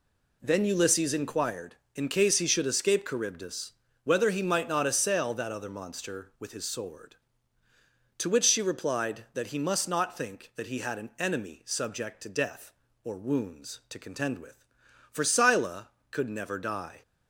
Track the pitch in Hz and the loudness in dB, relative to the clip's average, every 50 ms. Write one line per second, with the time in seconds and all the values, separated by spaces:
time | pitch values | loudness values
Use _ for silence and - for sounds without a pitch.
0 | _ _ _ _ _ _ _ _ - 123 156 190 208 202 196 175 175 156 - 170 | _ _ _ _ _ _ _ _ 0 2 4 4 4 4 4 6 6 6 6 4
1 | 160 139 139 156 147 139 - 156 143 123 101 90 85 87 - _ _ _ _ - | 2 2 0 0 -2 0 0 0 0 0 -2 -6 -10 -12 -16 _ _ _ _ -6
2 | 143 135 - 190 202 202 - - 175 156 - 170 143 135 131 - - 196 202 196 | -4 0 4 4 4 4 4 2 2 2 2 2 2 0 0 0 2 2 2 2
3 | 196 - 139 120 110 101 92 85 95 87 - - - - _ _ _ _ _ _ | 2 -2 -4 -4 -4 -4 -6 -8 -12 -10 -8 -10 -10 -10 _ _ _ _ _ _
4 | _ 131 165 190 226 220 185 196 190 180 170 170 165 165 156 151 143 139 131 - | _ 2 4 4 4 2 2 2 2 2 2 2 2 0 0 2 2 2 2 2
5 | - 202 196 180 139 120 117 110 120 113 107 104 101 98 98 101 92 90 85 - | 2 2 2 2 2 0 -2 -2 -4 -4 -4 -6 -6 -8 -8 -8 -8 -8 -10 -10
6 | - 101 98 95 92 - _ _ 107 104 - 107 - - - 123 104 90 80 - | -10 -8 -10 -10 -10 -14 _ _ -14 -12 -10 -8 -8 -6 -6 -6 -6 -8 -10 -14
7 | - - - _ _ _ _ _ _ _ _ _ _ _ _ _ _ _ _ _ | -20 -20 -20 _ _ _ _ _ _ _ _ _ _ _ _ _ _ _ _ _
8 | _ _ _ - - 170 202 240 - - - 226 208 185 165 - - 147 127 117 | _ _ _ -4 0 4 4 6 6 6 4 4 2 0 0 2 0 0 2 2
9 | 113 113 107 110 113 _ _ 131 117 110 143 147 143 175 196 185 - 180 180 170 | 2 0 -2 -6 -12 _ _ -6 -4 -2 -2 -2 0 2 2 0 0 0 2 0
10 | 185 180 - - 139 101 95 - - - _ - 113 117 127 120 110 123 117 104 | 0 0 -2 -8 -8 -8 -8 -14 -18 -14 _ -10 -8 -6 -6 -4 -4 -4 -4 -6
11 | 107 117 _ - 175 190 175 127 101 87 76 - _ - - - 127 113 104 120 | -8 -12 _ -4 -2 0 0 -2 -4 -6 -12 -16 _ -6 -4 -2 -2 -4 -4 -6
12 | 113 107 - _ - 107 95 139 139 - - - - - _ _ _ _ _ _ | -6 -6 -8 _ -14 -4 -2 0 -2 -2 -4 -14 -18 -20 _ _ _ _ _ _
13 | _ 117 104 92 104 123 143 135 110 92 82 73 69 - - - _ _ - - | _ -8 -8 -6 -2 0 0 0 0 -2 -8 -14 -14 -14 -14 -14 _ _ -16 -14
14 | - - 90 - 143 143 123 90 80 - - _ _ _ _ _ _ _ _ - | -14 -12 -6 -2 -2 -2 -2 -4 -8 -16 -20 _ _ _ _ _ _ _ _ -20
15 | - _ - - 147 - - 240 240 247 247 180 120 90 85 98 - - _ _ | -20 _ -4 0 0 2 4 6 6 6 6 4 2 0 -6 -10 -14 -16 _ _
16 | _ _ - 147 131 110 107 107 101 90 101 95 104 110 107 98 90 80 - - | _ _ -2 -2 -2 -2 -2 -6 -4 -4 -4 -4 -2 -2 -4 -4 -6 -8 -12 -18
17 | _ _ _ _ _ | _ _ _ _ _